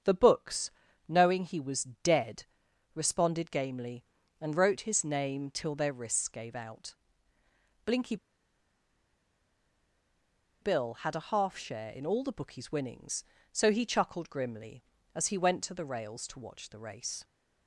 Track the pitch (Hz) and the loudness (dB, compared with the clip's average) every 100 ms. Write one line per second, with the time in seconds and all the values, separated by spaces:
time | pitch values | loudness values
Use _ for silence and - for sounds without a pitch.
0 | - 185 240 - - - - _ _ _ | 2 8 8 8 0 -8 -8 _ _ _
1 | - 170 180 185 180 170 135 135 131 120 | 0 6 6 4 -2 -4 -4 -4 -6 -2
2 | 175 156 117 - - _ _ _ _ 160 | 4 4 4 -10 -18 _ _ _ _ -4
3 | 156 - 170 165 165 143 135 127 120 120 | -2 2 2 2 -2 -2 -4 -6 -8 -10
4 | _ _ _ _ 156 151 190 - - 208 | _ _ _ _ -2 4 4 2 -2 -2
5 | 156 143 139 139 139 - 160 147 147 127 | 0 0 0 -4 -6 -4 -6 -2 -2 -2
6 | 117 - - 120 117 120 113 110 - - | -4 -2 -2 -8 -10 -10 -10 -12 -16 -18
7 | _ _ _ _ _ _ _ _ - 247 | _ _ _ _ _ _ _ _ -2 -2
8 | 240 214 _ _ _ _ _ _ _ _ | 0 -8 _ _ _ _ _ _ _ _
9 | _ _ _ _ _ _ _ _ _ _ | _ _ _ _ _ _ _ _ _ _
10 | _ _ _ _ _ _ - 165 117 113 | _ _ _ _ _ _ 0 0 0 -4
11 | 160 160 - 214 190 - - 113 110 127 | -4 -4 0 2 2 -2 -8 -8 -8 -6
12 | 147 220 269 214 143 - - 147 131 - | -2 0 -2 -6 -10 -10 -4 -4 -4 -10
13 | - - - _ _ - 220 214 233 226 | -8 -8 -8 _ _ 2 4 4 2 0
14 | 180 180 160 143 123 110 110 123 _ _ | 0 -4 -8 -4 -4 -6 -14 -16 _ _
15 | _ - - 196 180 180 - 185 147 120 | _ -4 -2 4 4 2 -4 -8 -6 -6
16 | 107 117 - 135 110 - - 107 110 104 | -6 -10 -12 -12 -14 -14 -16 -12 -14 -10
17 | - - - _ _ _ | -8 -10 -14 _ _ _